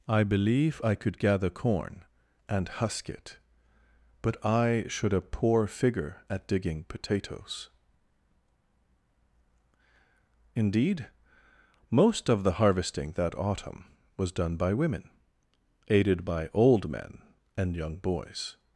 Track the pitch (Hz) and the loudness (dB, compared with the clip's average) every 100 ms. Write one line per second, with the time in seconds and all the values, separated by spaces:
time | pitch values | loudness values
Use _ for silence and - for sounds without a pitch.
0 | - 110 104 101 101 127 156 - 110 101 | 0 0 2 2 2 2 0 0 -2 0
1 | 110 - 104 101 92 - 123 92 50 90 | -2 0 2 2 0 -2 -2 -2 -4 -14
2 | - _ _ _ - 101 87 - 110 - | -20 _ _ _ -6 -4 -4 -4 -4 -4
3 | - - - - _ _ _ _ _ _ | -12 -14 -16 -20 _ _ _ _ _ _
4 | _ _ 113 - 110 113 117 117 - - | _ _ -4 -2 0 2 2 0 -2 -2
5 | 107 95 - - 113 113 104 - 127 104 | 0 0 -2 0 2 4 2 0 0 0
6 | 73 - _ 95 - 98 90 78 - - | -6 -12 _ -8 -2 -2 -2 -6 -10 -14
7 | - 101 - - 101 - - _ _ _ | -4 -4 -4 -14 -12 -14 -14 _ _ _
8 | _ _ _ _ _ _ _ _ _ _ | _ _ _ _ _ _ _ _ _ _
9 | _ _ _ _ _ _ _ _ _ _ | _ _ _ _ _ _ _ _ _ _
10 | _ _ _ _ _ - 107 107 151 180 | _ _ _ _ _ -2 2 2 0 -2
11 | 110 _ _ _ _ _ _ _ _ 117 | -8 _ _ _ _ _ _ _ _ 4
12 | 214 214 - 110 95 82 107 92 - - | 4 2 0 2 2 4 4 4 -2 -6
13 | 73 87 85 - 98 98 - - - _ | -6 -2 -4 -2 -2 -2 -6 -16 -20 _
14 | _ - 92 - 85 85 90 107 160 85 | _ -6 -4 -2 -4 0 0 0 -2 -4
15 | - _ _ _ _ _ _ _ - 104 | -10 _ _ _ _ _ _ _ 2 4
16 | 101 87 92 82 80 101 123 113 80 64 | 6 2 0 -4 -2 4 6 6 2 -8
17 | 50 - - _ _ - 90 85 80 90 | -12 -20 -20 _ _ -4 -2 -2 -6 -4
18 | 95 85 - - - - _ | -2 -2 -4 -12 -12 -14 _